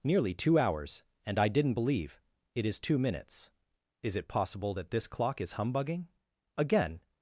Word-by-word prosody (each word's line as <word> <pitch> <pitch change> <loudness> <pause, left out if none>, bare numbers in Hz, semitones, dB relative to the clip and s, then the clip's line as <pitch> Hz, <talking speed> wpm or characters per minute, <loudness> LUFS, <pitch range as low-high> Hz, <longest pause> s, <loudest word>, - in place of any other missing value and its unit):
Nearly 140 - +3
two 160 - +5
hours, 85 - 0 0.2
and 105 0 -4
I 105 0 +6
didn't 135 +3 +3
believe 120 - -1 0.4
it 115 -2 -1
is 105 - +2
two 155 -3 +2
minutes! 130 -1 -1 0.5
Is - - -1
it - - -4
possible 100 0 -1
that 95 +3 -8
this 115 -1 +2
clock - - -2
is - - 0
humbugging 150 +8 -2 0.5
again? 90 - +2
120 Hz, 165 wpm, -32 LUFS, 100-145 Hz, 0.5 s, I